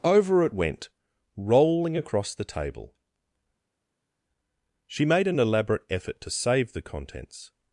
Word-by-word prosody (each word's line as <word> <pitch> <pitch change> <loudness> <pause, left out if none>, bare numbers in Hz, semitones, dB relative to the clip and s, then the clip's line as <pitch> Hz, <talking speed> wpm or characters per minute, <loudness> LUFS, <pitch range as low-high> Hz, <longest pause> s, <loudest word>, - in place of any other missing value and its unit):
Over 190 0 +5
it 155 - -1
went, 85 -7 -4 0.5
rolling 160 +11 +3
across 105 -11 -3
the 105 - -8
table. 75 -7 -10 1.9
She 150 - -2
made 170 +5 +3
an 175 -7 0
elaborate 110 -2 +1
effort 95 0 -6
to - - -13
save 125 -1 0
the - - -9
contents. 70 -3 -14
120 Hz, 125 wpm, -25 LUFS, 100-165 Hz, 1.9 s, Over